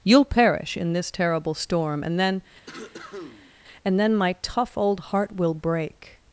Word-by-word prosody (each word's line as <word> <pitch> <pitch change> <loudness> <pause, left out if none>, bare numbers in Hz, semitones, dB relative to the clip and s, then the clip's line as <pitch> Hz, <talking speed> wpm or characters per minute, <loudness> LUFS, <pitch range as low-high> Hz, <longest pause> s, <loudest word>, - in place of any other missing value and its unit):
You'll 260 +8 +8
perish 230 -11 +3
in 170 -1 -2
this 175 0 -2
terrible 165 -3 -1
storm 155 -2 -2
and 165 +3 -3
then, 190 0 +1 1.4
and 195 0 +2
then 215 +1 +3
my 185 -2 +1
tough 245 0 -3
old 200 -2 +1
heart 200 +3 -3
will 170 -3 0
break! 160 0 -5
185 Hz, 150 wpm, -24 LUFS, 165-205 Hz, 1.4 s, You'll